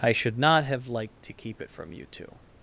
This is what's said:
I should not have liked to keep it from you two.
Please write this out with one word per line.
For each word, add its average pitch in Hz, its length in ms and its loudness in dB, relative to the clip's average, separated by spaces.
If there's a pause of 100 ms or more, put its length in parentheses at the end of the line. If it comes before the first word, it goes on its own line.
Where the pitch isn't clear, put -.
I 117 100 6
should 113 260 0
not 156 240 6
have 131 240 -4
liked 110 360 -6
to - 100 -16
keep - 280 -12
it - 100 -12
from 82 220 -14
you - 140 -14
two. - 340 -16 (240)